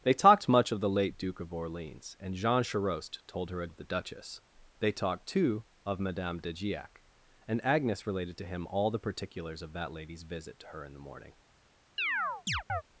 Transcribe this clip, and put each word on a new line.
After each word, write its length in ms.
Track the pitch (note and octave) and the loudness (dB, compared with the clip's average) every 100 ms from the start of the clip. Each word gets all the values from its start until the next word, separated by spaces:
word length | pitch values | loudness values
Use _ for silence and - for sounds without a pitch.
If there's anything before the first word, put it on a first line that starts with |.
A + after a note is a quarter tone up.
They 100 | C3 | 4
talked 360 | C3+ G3 G#3 - | 8 10 10 8
much 220 | B2 A#2 | 6 6
of 100 | G#2 | 2
the 80 | G2+ | 4
late 300 | G2 G2 - | 4 2 0
Duke 200 | F#2+ - | -6 -4
of 140 | E2+ | -8
Orleans, 640 | E2+ E2 E2 D#2+ D2 - - | -6 -4 -6 -8 -12 -16 -10
and 140 | G2 | -6
Jean 300 | F#2 A2 B2 | 0 4 4
Charost 560 | A#2 G#2+ G2 D#2+ - - - | 2 0 0 0 -4 -14 -8
told 240 | F#2 F2 | -6 -4
her 100 | F2+ | -4
a 60 | E2+ | -6
of 80 | |
the 80 | E2 | -8
duchess. 560 | E2 F2+ - - - - _ - - _ | -4 -4 -4 -12 -14 -16 _ -20 -20 _
They 140 | G#2+ | 0
talked, 340 | - F#2+ F2 - | 2 0 -2 0
too, 380 | F#3+ D#3 G#2+ - _ | 2 4 2 -4 _
of 140 | G2+ F#2+ | -4 -2
Madame 400 | F#2+ F#2 F2+ F2 | -2 -2 -4 -4
De 140 | E2+ | -6
Giac; 500 | E2+ G2+ D#2+ - - _ _ _ - - | -4 -4 -4 -8 -20 _ _ _ -20 -4
and 160 | A2+ | -2
Agnes 420 | B2 D#3 C3 G2 - | 2 2 2 -2 -2
related 300 | F#2+ F2 F2+ | -4 -4 -8
to 80 | |
him 200 | F2+ F2+ E2+ | -8 -6 -2
all 240 | G2 G#2+ | 0 0
the 80 | A2 | 0
particulars 600 | A2 F#2+ G2 - E2 D#2+ | -4 -6 -8 -8 -8 -8
of 120 | D#2+ | -10
that 180 | E2+ E2 | -8 -8
lady's 320 | D#2 D#2 E2 | -8 -12 -12
visit 380 | E2 E2+ D2+ - | -10 -10 -10 -16
to 60 | - | -16
her 180 | D#2 | -14
in 80 | D2 | -14
the 80 | C#2 | -14
morning. 320 | C#2 C2+ D2 - _ _ _ _ _ - - B5+ C6+ A4 - - - F#5 - _ | -14 -16 -18 -20 _ _ _ _ _ -6 -4 -2 -2 -6 -6 -6 -4 -8 -8 _